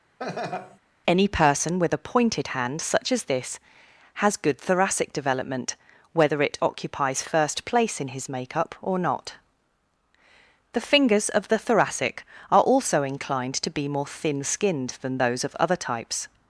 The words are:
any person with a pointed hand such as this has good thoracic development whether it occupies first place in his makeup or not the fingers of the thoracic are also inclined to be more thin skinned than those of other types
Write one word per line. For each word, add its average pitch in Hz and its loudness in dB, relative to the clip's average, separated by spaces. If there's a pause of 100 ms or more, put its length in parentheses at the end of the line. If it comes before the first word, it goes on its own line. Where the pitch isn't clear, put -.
(1080)
any 185 4
person 156 2
with 165 2
a 147 -2
pointed 233 0
hand 131 -4
such - -2
as 247 -2
this - -4 (560)
has 208 0
good 143 0
thoracic - 0
development 131 -2 (360)
whether 151 4
it - 0
occupies 143 -2
first - 0
place 233 0
in 135 -4
his 131 -10
makeup 131 -4
or 185 -2
not 160 -2 (1400)
the 240 -2
fingers 226 4
of - -2
the 220 2
thoracic - 0 (280)
are 202 8
also 247 2
inclined 135 -4
to - -4
be 143 -4
more 143 -2
thin 139 -4
skinned 147 -2
than 131 -4
those 127 0
of 139 -6
other 170 2
types - -6 (220)